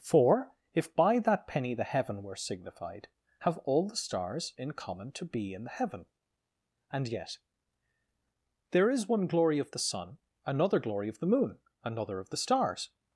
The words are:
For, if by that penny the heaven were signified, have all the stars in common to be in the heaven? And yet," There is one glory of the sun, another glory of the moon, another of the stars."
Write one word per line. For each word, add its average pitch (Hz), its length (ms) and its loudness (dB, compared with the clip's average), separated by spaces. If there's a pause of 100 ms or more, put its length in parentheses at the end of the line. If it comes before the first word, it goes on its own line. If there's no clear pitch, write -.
For, 165 540 4 (180)
if - 220 -2
by 208 240 6
that 214 260 2
penny 123 300 -2
the 117 80 -2
heaven 110 400 -2
were 98 120 -10
signified, 90 720 -10 (340)
have 170 180 0
all 151 280 2
the 208 100 -8
stars 98 600 -4
in 135 160 -8
common 95 380 -10
to - 140 -10
be 107 280 -4
in 98 120 -10
the 120 40 -10
heaven? - 360 -6 (840)
And 135 180 -2
yet," 107 300 -6 (1300)
There 185 180 6
is 247 200 0
one 208 180 2
glory 160 320 4
of 135 140 -4
the 120 80 -8
sun, 92 400 -6 (260)
another 156 340 2
glory 104 300 -2
of 110 100 -8
the 165 80 -2
moon, 220 320 2 (240)
another 113 360 -4
of 98 100 -10
the - 80 -4
stars." - 540 0 (240)